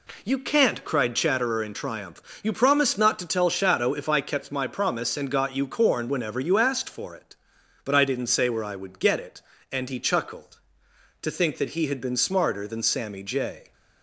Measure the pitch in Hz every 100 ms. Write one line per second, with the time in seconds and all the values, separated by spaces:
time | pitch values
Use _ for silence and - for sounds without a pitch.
0 | - - 196 262 - 302 254 127 - 151
1 | 123 120 160 131 120 113 107 104 135 110
2 | 92 - - - 214 190 254 285 277 196
3 | 214 - 175 185 180 - 196 143 123 151
4 | 147 147 - 143 - 143 127 - 196 117
5 | 120 - 139 135 135 131 135 - 220 127
6 | 120 135 110 113 147 202 247 262 - -
7 | 95 85 _ - _ _ _ _ - 143
8 | 139 123 123 - 123 113 104 98 95 92
9 | 202 143 90 - _ - _ 135 127 127
10 | - 175 - - - - _ _ _ _
11 | _ _ 156 - 165 - 131 165 143 135
12 | 127 123 - 190 151 101 101 113 110 135
13 | 110 98 98 131 117 85 - _ _ _